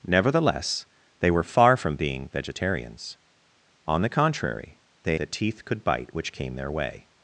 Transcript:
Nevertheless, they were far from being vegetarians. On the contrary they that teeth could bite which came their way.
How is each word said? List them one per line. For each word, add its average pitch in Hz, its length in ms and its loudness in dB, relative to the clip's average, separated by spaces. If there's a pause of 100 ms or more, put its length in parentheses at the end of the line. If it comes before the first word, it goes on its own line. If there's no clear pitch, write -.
Nevertheless, 98 800 2 (340)
they 90 120 4
were 85 120 2
far 123 340 6
from 78 220 -2
being 67 320 -4
vegetarians. 69 880 -6 (720)
On 78 140 2
the 110 80 0
contrary 143 720 -2 (240)
they 82 140 0
that 78 160 -4
teeth - 340 -4
could 107 180 -6
bite 62 300 -2
which 80 180 -6
came 64 240 -8
their 67 160 -6
way. 64 360 -6 (160)